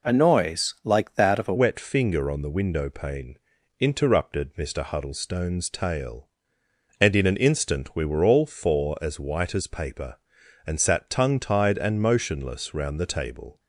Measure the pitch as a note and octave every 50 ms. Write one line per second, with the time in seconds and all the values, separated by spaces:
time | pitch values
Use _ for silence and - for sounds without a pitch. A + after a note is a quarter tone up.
0 | _ B2 A#2+ C3 D#3 F3 D#3+ A2+ E2+ D#2+ E2 - - - - _ _ G#2+ G#2 G#2+
1 | G2+ - _ - G#2 G2 G2+ A2 A2 - F#2 A#2+ B2+ A2+ - - - - - C#3
2 | B2+ G#2+ E2+ D2+ C#2 C#2+ D2 C#2+ D2 D2 D2+ F#2+ G2 F#2+ E2 D2+ C#2+ C#2 - -
3 | - C#2+ C#2 C#2 B1+ B1 - _ _ _ _ _ _ _ _ _ B2+ C#3+ C#3 -
4 | D3 C3+ A2 E2 - _ - D2 C#2+ C#2 _ - D2+ - - D2 C#2+ - - D2+
5 | C#2 C#2 C#2 - - _ F2 F2+ F2+ F2 F2+ F2+ F2 - - - F#2+ F2+ E2 D2
6 | C2 A#1+ A#1 B1+ - _ _ _ _ _ _ _ _ _ _ _ _ _ _ _
7 | G2+ G#2 F#2+ G2+ F#2 F#2 G2 - B2 C#3+ D#3 - - - - C#2 C2 - _ D#2+
8 | D#2+ D2 D2+ D#2 E2+ G#2 B2 D3 D#3 - - - - F2 D#2 D2 D2 D2 D2 -
9 | D#2+ D#2 D2 - C#2+ C#2 D2+ E2 F2+ - - G2+ - - - - D#2+ C2 - -
10 | C#2 B1+ - _ _ _ _ _ _ - _ _ _ - D#2+ D#2 - - F2 -
11 | _ _ - - B2+ C3+ C#3 C3 - - G#2 G2+ G#2 G2+ G#2 - - G#2+ A2 G#2+
12 | G#2+ A2+ A#2+ A#2+ - - D#2+ C#2 C2+ B1+ B1 - - - - D2+ C#2+ C#2+ D2 D2+
13 | F2 - - - C2+ A#1+ B1 - - A#1 - _ _